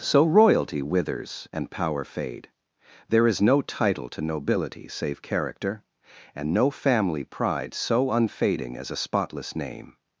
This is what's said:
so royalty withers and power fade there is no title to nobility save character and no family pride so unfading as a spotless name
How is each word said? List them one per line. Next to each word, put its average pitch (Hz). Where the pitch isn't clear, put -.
so 151
royalty 151
withers 73
and 76
power 78
fade 65
there 113
is 104
no 127
title 95
to -
nobility 80
save -
character 98
and 73
no 117
family 98
pride 73
so 123
unfading 98
as 62
a 73
spotless -
name 58